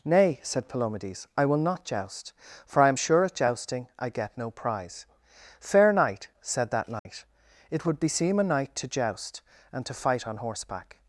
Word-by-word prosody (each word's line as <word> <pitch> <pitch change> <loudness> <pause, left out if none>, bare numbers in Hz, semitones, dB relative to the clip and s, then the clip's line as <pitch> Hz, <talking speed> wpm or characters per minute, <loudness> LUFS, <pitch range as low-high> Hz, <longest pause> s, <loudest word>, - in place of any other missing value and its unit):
Nay, 175 -1 +5
said 130 - -3
Palomides, 105 -7 -5
I 145 - +5
will 145 +1 +3
not 180 +3 -1
joust, 100 -1 -7 0.3
for 140 - +3
I 140 - +9
am 135 - +1
sure 165 +7 +4
at 185 - -6
jousting 125 +1 -1
I 125 0 -4
get 105 0 -7
no 115 -1 -6
prize. 105 -6 -6 0.5
Fair 205 +1 +7
knight, 100 - +1
said - - -2
that - - -1
knight, - - -11 0.4
it 160 +1 -4
would 160 -4 0
beseem 170 +5 +2
a - - +5
knight 140 -5 -1
to 135 - -4
joust 120 -6 -4 0.3
and 130 -2 -7
to - - -7
fight 125 -3 -1
on 110 -1 -7
horseback. 115 -2 -9
130 Hz, 185 wpm, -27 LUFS, 115-160 Hz, 0.5 s, I